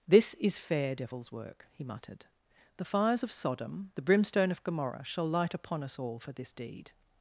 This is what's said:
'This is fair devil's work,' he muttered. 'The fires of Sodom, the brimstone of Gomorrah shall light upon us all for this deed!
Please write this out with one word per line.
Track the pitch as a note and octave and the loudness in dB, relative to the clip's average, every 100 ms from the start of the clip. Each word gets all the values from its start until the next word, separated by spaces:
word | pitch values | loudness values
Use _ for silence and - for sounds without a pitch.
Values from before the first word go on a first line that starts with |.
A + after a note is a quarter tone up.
| - | 10
'This | G3 - | 8 8
is | - G#3 - | 2 0 0
fair | - D3+ C#3 | 0 0 0
devil's | C3 B2 B2+ A#2+ | -4 -6 -8 -10
work,' | A2+ A2 - - | -10 -12 -14 -20
he | - | -12
muttered. | C3 G#2+ - G2+ - _ _ _ _ - | -10 -10 -12 -16 -20 _ _ _ _ -12
'The | |
fires | F3 G3+ A3 A#3+ | -2 2 2 2
of | A#3+ | -2
Sodom, | - C#3+ B2 A#2 D#3+ G3 - | -2 -2 -2 -6 -8 -8 -4
the | |
brimstone | C3+ G3+ G#3 G3+ F#3 | 4 6 6 2 2
of | F3 | 0
Gomorrah | - E3 C3 - | -4 -2 -4 -6
shall | C3 - D#3+ | -8 -4 0
light | E3+ E3+ | 0 0
upon | - - D#3+ | -4 -6 -6
us | C#3 - | -4 -6
all | B2+ A#2 | -6 -6
for | - | -10
this | C3 B2 | -10 -12
deed! | - A#2+ - - _ _ _ | -10 -12 -12 -18 _ _ _